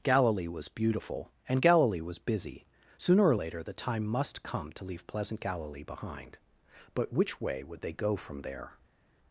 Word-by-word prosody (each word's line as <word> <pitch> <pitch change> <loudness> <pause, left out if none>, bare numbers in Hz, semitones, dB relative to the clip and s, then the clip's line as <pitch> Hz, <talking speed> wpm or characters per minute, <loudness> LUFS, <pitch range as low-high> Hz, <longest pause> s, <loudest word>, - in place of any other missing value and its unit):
Galilee 120 -9 +5
was 85 -3 -4
beautiful, 110 0 -2 0.2
and 130 +1 +2
Galilee 150 - +7
was 85 +1 -7
busy. 110 -6 -3 0.3
Sooner 185 +4 +7
or 150 - +7
later 80 -6 -3
the - - -9
time 115 -4 -2
must 125 +6 +1
come 75 - -5
to - - -9
leave 90 -2 -9
pleasant 105 +1 -2
Galilee 75 -6 -5
behind. - - -11 0.6
But - - -2
which - - +1
way 65 0 -3
would - - -13
they 80 - -5
go 105 +4 0
from 70 -6 -9
there? 65 -2 -10
100 Hz, 175 wpm, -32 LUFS, 80-120 Hz, 0.6 s, Galilee